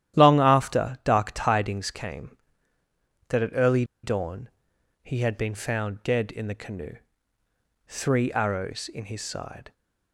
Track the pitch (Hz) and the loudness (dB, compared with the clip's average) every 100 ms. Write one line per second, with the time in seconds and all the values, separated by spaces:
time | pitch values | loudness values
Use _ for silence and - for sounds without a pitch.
0 | _ - 147 147 135 135 - 123 107 131 | _ 8 8 8 6 4 4 -2 -2 -4
1 | - 107 104 - - 107 104 101 95 - | 2 2 2 -4 0 0 0 -6 -8 -10
2 | 104 69 135 _ _ _ _ _ _ _ | -10 -10 -14 _ _ _ _ _ _ _
3 | _ _ _ 120 113 123 127 127 123 _ | _ _ _ -2 0 2 4 4 0 _
4 | - 104 85 95 120 _ _ _ _ _ | -4 -4 -4 -10 -16 _ _ _ _ _
5 | - 123 120 104 110 104 - 113 104 101 | -8 -2 -2 -2 -6 -4 -4 -2 -4 -6
6 | - 120 104 - 107 104 - 98 76 - | 0 0 -2 -6 -8 -8 -10 -10 -12 -14
7 | _ _ _ _ _ _ _ _ _ - | _ _ _ _ _ _ _ _ _ -6
8 | 147 127 120 117 107 95 95 - - 302 | 0 2 2 0 -2 -2 -6 -10 -12 -12
9 | 101 107 - - - - - _ _ _ | -10 -10 -10 -10 -12 -16 -20 _ _ _
10 | _ | _